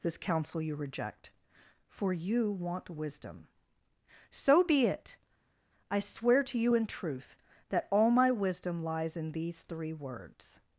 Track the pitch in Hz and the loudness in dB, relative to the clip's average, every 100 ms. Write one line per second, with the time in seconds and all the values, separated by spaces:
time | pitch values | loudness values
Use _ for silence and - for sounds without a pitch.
0 | 170 - - 165 156 165 160 147 143 - | -2 -4 -2 0 0 -4 -4 -4 -6 -4
1 | 107 - - _ _ _ - _ _ - | -8 -8 -20 _ _ _ -20 _ _ -4
2 | 190 180 175 240 214 196 175 180 - 151 | -2 0 0 2 2 -2 -4 -4 -6 -6
3 | 156 - 101 80 151 _ _ _ _ _ | -6 -6 -12 -14 -18 _ _ _ _ _
4 | _ - - - - 320 349 285 226 - | _ -20 -16 -2 6 6 6 4 4 0
5 | - - _ _ _ _ _ _ _ 202 | -8 -20 _ _ _ _ _ _ _ -2
6 | - - 233 262 262 233 233 233 220 - | -2 -2 4 4 4 0 2 2 0 -4
7 | 175 131 - - _ - _ 190 - 202 | -6 -6 -10 -20 _ -20 _ -2 2 4
8 | 226 240 254 233 196 180 180 170 160 160 | 6 6 4 2 0 -2 -4 -4 -4 -2
9 | 160 165 156 156 165 165 - 165 160 160 | -4 -4 -6 -4 -6 -8 -12 -8 -6 -6
10 | 139 117 85 - - - _ | -8 -10 -12 -18 -18 -20 _